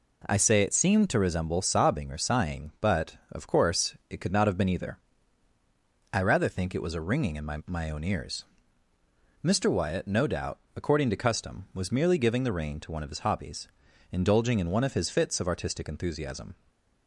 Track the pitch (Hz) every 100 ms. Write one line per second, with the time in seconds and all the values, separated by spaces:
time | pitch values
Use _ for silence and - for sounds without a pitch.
0 | _ _ - 101 - 104 101 - 175 214
1 | 202 113 92 82 80 85 - 101 151 92
2 | 69 69 - 123 82 67 73 _ 107 82
3 | 80 - _ - - 160 92 82 - -
4 | _ - 98 101 107 90 95 87 67 -
5 | _ _ _ _ _ _ _ _ _ _
6 | _ 98 95 156 139 - 92 - 85 82
7 | 80 139 117 76 76 76 - 87 80 76
8 | 85 92 64 - - _ _ _ _ _
9 | _ _ _ _ 147 202 226 107 76 90
10 | - 101 143 73 67 - _ - - 147
11 | 131 98 123 110 - - 98 95 92 123
12 | 175 175 117 123 131 87 76 73 - 80
13 | 73 - 107 87 - 80 - _ _ _
14 | _ 90 92 107 117 113 85 101 131 104
15 | 87 - 165 - - 117 - - 82 76
16 | 90 80 69 65 - - _ _ _ _